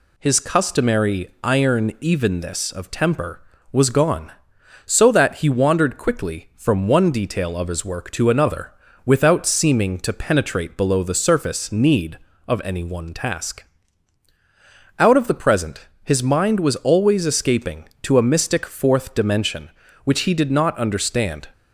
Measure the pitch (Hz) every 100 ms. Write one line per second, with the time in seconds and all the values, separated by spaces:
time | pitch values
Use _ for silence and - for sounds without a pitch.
0 | _ _ 143 135 - 175 185 - 120 110
1 | 104 98 90 _ 120 135 135 120 110 -
2 | 151 170 113 90 85 90 - - 90 -
3 | 160 156 85 85 - _ _ 127 131 135
4 | 160 80 78 - _ _ _ - - -
5 | 233 208 139 - 151 123 139 165 147 -
6 | - 240 90 82 - _ - 98 98 151
7 | 185 127 98 - 87 85 90 85 92 87
8 | - - 117 120 147 - - _ _ _
9 | - 135 151 175 - - 160 123 95 92
10 | - - - 151 - - 82 - 95 95
11 | 90 87 - 160 - - - 104 143 131
12 | 80 82 _ _ - 120 98 90 85 87
13 | 82 85 127 85 - - _ _ _ _
14 | _ _ _ _ _ _ _ _ _ -
15 | 202 262 233 - - 101 80 - - _
16 | - 135 127 143 202 214 156 117 123 175
17 | 208 202 165 - - 120 90 78 - _
18 | - 131 117 160 - 170 - - 135 131
19 | - - 107 104 107 82 73 _ _ _
20 | - 139 196 160 147 139 160 - 113 101
21 | - 120 101 76 - _ _